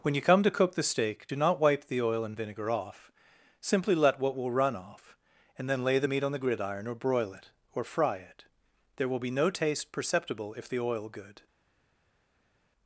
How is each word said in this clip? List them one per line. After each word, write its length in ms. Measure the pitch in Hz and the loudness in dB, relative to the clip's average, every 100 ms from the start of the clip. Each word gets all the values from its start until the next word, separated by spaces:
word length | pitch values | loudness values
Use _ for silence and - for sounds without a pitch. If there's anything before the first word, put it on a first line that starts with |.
When 140 | 156 | 0
you 60 | 143 | 2
come 200 | - 190 | 6 6
to 80 | 202 | 6
cook 240 | - 180 | 2 2
the 80 | 170 | 2
steak 460 | 147 - 110 104 - | -4 0 -2 -4 -10
do 80 | |
not 240 | 139 156 170 | 0 0 4
wipe 260 | 151 143 | 4 2
the 160 | - 123 | -2 -2
oil 220 | 117 113 | 0 0
and 140 | 110 107 | -4 -6
vinegar 340 | 107 104 107 | -8 -6 -2
off; 400 | 113 98 - - _ _ _ _ _ | -2 -4 -14 -20 _ _ _ _ _
simply 360 | - 196 185 | 0 0 2
let 240 | 165 143 131 | 4 4 4
what 180 | 135 131 | -2 -2
will 120 | 127 | -2
run 280 | 123 135 104 | 2 2 0
off, 400 | 92 104 - - _ _ _ - | -12 -20 -20 -20 _ _ _ -10
and 120 | 131 | -4
then 140 | 135 | 0
lay 160 | 127 131 | 2 2
the 80 | |
meat 180 | 139 139 | 2 0
on 100 | 139 | -2
the 60 | 139 | -2
gridiron 480 | 131 110 98 101 113 | -2 -2 -4 -4 -8
or 80 | |
broil 380 | 113 131 127 104 | -4 0 2 0
it, 160 | 95 - _ _ | -6 -20 _ _
or 100 | 131 | -8
fry 340 | 117 - 143 95 | -4 0 0 0
it; 280 | 90 - _ _ _ _ _ - | -12 -20 _ _ _ _ _ -6
there 120 | 127 | -2
will 100 | 127 | -2
be 120 | 123 | -2
no 180 | 127 170 | 0 0
taste 440 | 185 156 147 - | 2 -2 -2 -6
perceptible 600 | - - 175 - 107 104 | -8 -2 -2 -2 -8 -6
if 160 | 120 - | -10 -6
the 100 | 123 | -4
oil 300 | 120 113 107 | -2 -4 -6
good. 320 | 107 98 104 _ _ _ _ _ _ _ _ _ _ _ _ _ _ | -14 -16 -20 _ _ _ _ _ _ _ _ _ _ _ _ _ _